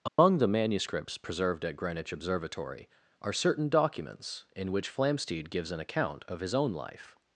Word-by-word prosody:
Among 180 +3 +7
the - - +6
manuscripts 110 -1 0
preserved 90 -1 -1
at 85 -4 -3
Greenwich 85 0 -4
Observatory 85 0 -5 0.3
are - - -2
certain 150 0 +2
documents 155 - +1
in 95 0 -4
which 100 +1 -1
Flamsteed 135 - -1
gives 90 -1 -3
an 85 - -4
account 80 - -2
of 90 - -7
his 95 +5 -2
own 135 -4 +3
life. - - -11
95 Hz, 165 wpm, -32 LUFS, 85-135 Hz, 0.3 s, Among